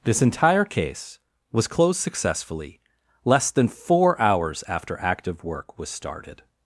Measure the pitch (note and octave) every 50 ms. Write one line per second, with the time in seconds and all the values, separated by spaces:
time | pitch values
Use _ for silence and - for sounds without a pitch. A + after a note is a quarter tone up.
0 | _ A#2+ A2 - C#3 A#2+ - - - D#3+ F#3 G3 G3+ - - A2 E2 C#2 B1+ -
1 | - - - _ _ _ _ _ _ _ - A2+ G#2+ - - - E3+ F3 F3+ -
2 | - - - - - F#2 D#2 - - - E2 D#2+ D2+ D2 - _ _ _ _ _
3 | _ _ _ _ _ A#2+ C3 C#3 - - - C#3 B2 - - - - - F3 F3
4 | F3+ F3+ - - A2+ G#2 G2 F2+ E2 D#2+ - - - - F2+ E2 - - F2 -
5 | F#2+ F2+ F2+ - - F#2 F2 E2 - E2 D#2+ D2+ - - - - D#2+ - - -
6 | - D2 D2+ D#2+ - - - - _ _ _ _ _